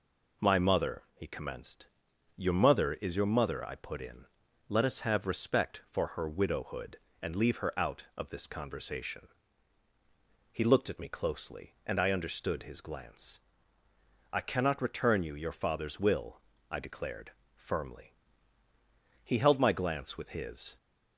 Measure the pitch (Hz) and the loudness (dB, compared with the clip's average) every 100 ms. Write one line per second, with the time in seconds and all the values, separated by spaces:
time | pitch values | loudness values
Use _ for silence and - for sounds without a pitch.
0 | _ _ _ _ 101 95 92 92 71 - | _ _ _ _ 4 6 6 4 4 -4
1 | _ _ 78 - 71 64 - - - _ | _ _ -12 -8 -8 -8 -12 -14 -18 _
2 | _ _ _ - 90 90 127 120 73 69 | _ _ _ -2 2 6 6 6 2 -2
3 | 95 87 101 117 104 69 60 67 - 71 | -4 0 2 2 2 -2 -6 -10 -10 -8
4 | 62 60 - _ _ _ _ 104 127 - | -8 -12 -20 _ _ _ _ 2 2 0
5 | 117 107 95 90 - 117 87 - _ - | 0 2 2 -2 0 0 0 -6 _ -2
6 | 80 - 80 80 95 76 - 64 58 - | -2 -2 -4 0 2 0 -4 -8 -10 -14
7 | _ _ 90 90 120 - 92 - 80 71 | _ _ -6 2 2 2 -2 0 -2 -2
8 | - - - 82 - - 71 69 - 69 | -12 -10 -8 -6 -6 -6 -8 -6 -6 -6
9 | - - - _ _ _ _ _ _ _ | -8 -12 -16 _ _ _ _ _ _ _
10 | _ _ _ _ _ - 113 127 - - | _ _ _ _ _ 0 6 6 4 -8
11 | 78 - 82 71 - 52 - _ - 95 | -10 -2 -2 -2 -8 -12 -16 _ -2 2
12 | 92 95 80 - 98 78 - 69 87 71 | 2 0 -2 -4 -2 -4 -6 -10 -8 -10
13 | 57 - - - _ _ _ _ _ _ | -10 -12 -12 -12 _ _ _ _ _ _
14 | _ _ _ 92 - 131 135 139 127 - | _ _ _ -6 -2 2 2 2 -4 2
15 | 123 104 80 73 80 - 85 78 78 - | 4 4 2 -4 -6 -2 -2 -2 -4 2
16 | 101 80 58 - _ _ _ 78 67 - | 4 4 -2 -16 _ _ _ -8 -8 -8
17 | 69 55 - _ _ _ - 87 69 60 | -6 -6 -14 _ _ _ -2 -2 -2 -10
18 | - _ _ _ _ _ _ _ _ _ | -20 _ _ _ _ _ _ _ _ _
19 | _ _ - 120 143 131 123 90 90 78 | _ _ -2 4 6 6 4 4 -2 -2
20 | - - - - 60 - - - _ _ | -6 -10 -8 -8 -8 -8 -10 -10 _ _
21 | _ | _